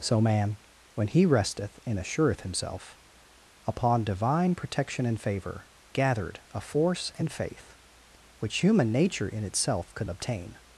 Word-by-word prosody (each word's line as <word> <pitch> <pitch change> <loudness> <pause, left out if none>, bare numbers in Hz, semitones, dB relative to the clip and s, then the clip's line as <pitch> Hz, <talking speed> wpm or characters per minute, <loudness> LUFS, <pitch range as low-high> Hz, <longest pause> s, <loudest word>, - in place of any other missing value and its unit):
So 120 -4 +3
man, 105 -2 +3 0.4
when 105 -2 0
he 175 - +6
resteth 105 - +1
and 110 -6 -2
assureth 150 +11 +1
himself, 90 -2 -6 0.7
upon 120 -1 +2
divine 140 - +2
protection 140 -6 -3
and 115 -3 -1
favor, 100 -3 -5 0.3
gathered 130 -6 0 0.2
a - - -3
force 170 +4 0
and 160 -2 -1
faith, - - -8 0.6
which 110 0 -2
human 180 - +5
nature 170 - +2
in 110 -3 -6
itself 95 - 0
could - - -6
obtain. - - -6
120 Hz, 140 wpm, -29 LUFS, 105-155 Hz, 0.7 s, he